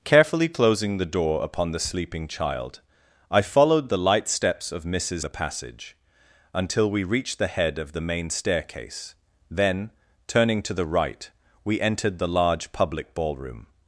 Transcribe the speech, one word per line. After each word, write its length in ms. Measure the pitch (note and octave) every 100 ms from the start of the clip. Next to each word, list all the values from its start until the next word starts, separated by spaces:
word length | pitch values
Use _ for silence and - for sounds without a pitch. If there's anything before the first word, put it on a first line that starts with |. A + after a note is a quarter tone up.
Carefully 460 | - D3 D#3 E3 E3
closing 480 | - A2+ G#2+ G#2+ G2
the 80 |
door 380 | F2 F2+ D#2+ D#2
upon 280 | D#2 - E2+
the 80 | D#2+
sleeping 480 | - F#2 E2+ E2 D#2+
child, 540 | - D2+ C2 B1 - _ _ _ _ _
I 120 | G2+
followed 480 | - C#3 D3+ D#3+ C3+
the 100 | G2
light 280 | F2+ G#2+ -
steps 440 | - F#2+ - -
of 140 | F2
Missus 400 | E2 F2+ - F2
The 60 | D2+
passage, 680 | - D#2 - B1 A1+ - _ _ _ _ _ _
until 360 | F2+ F#2 - G#2+
we 140 | G#2
reached 340 | F2+ A#2+ C3 -
the 100 | G2+
head 320 | - D#2+ D2+
of 120 | D2
the 100 | E2
main 280 | E2 E2+ E2
staircase, 840 | - G#2 E2+ - - A1+ - - _ _ _ _
then, 400 | E2+ G2 F#2 G#2+ _ _ _ -
turning 340 | A#2+ A2+ G#2+
to 100 | -
the 120 | F#2+
right, 440 | E2 E2+ D2 - - _ _ _
we 160 | - G#2+
entered 380 | G#2+ G#2+ G#2+ F2
the 100 | F2+
large 420 | F2+ F2 E2 -
public 420 | - F#2 D#2 -
ballroom. 540 | - D#2 C2+ C2 A1+ G#1+ _